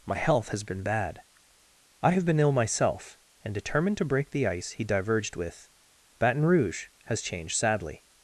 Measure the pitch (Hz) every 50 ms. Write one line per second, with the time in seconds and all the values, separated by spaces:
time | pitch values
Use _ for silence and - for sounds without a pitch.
0 | _ - - - - - 156 123 110 - - 104 104 - 95 95 95 101 107 110
1 | 98 82 - - - _ _ _ _ _ _ _ _ _ _ _ _ _ _ _
2 | - 165 180 190 180 170 160 151 147 147 139 127 113 104 - - 131 101 - -
3 | - - - _ _ _ _ _ _ 107 101 101 - - - 147 170 202 208 -
4 | 190 139 135 135 143 - - 143 127 98 87 90 - - - - 113 107 104 98
5 | 92 110 113 110 104 - - 85 85 85 - - - - _ _ _ _ _ _
6 | _ _ _ _ 113 120 123 147 151 165 180 170 120 85 - - - - _ _
7 | _ - 117 - - - - 87 80 80 - - 117 113 107 101 87 78 - -
8 | _ _ _ _